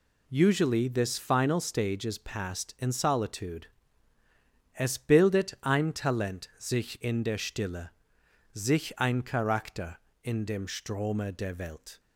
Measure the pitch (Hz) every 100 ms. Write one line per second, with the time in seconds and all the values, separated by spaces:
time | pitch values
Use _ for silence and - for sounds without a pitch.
0 | _ _ _ 131 190 185 151 117 127 123
1 | 120 - - 127 135 170 - - 101 98
2 | 113 101 - 110 92 92 - - 127 123
3 | 156 135 104 - 90 82 - _ _ _
4 | _ _ _ _ _ _ _ - 131 -
5 | - 151 190 190 190 - 135 139 156 -
6 | 143 120 101 92 - _ - 123 113 -
7 | 120 117 113 104 - - 98 87 87 _
8 | _ _ _ _ _ 110 104 156 - -
9 | 127 123 123 127 110 110 - - 85 -
10 | _ _ - 113 104 101 95 - - 101
11 | 107 107 101 92 95 90 87 78 - -
12 | _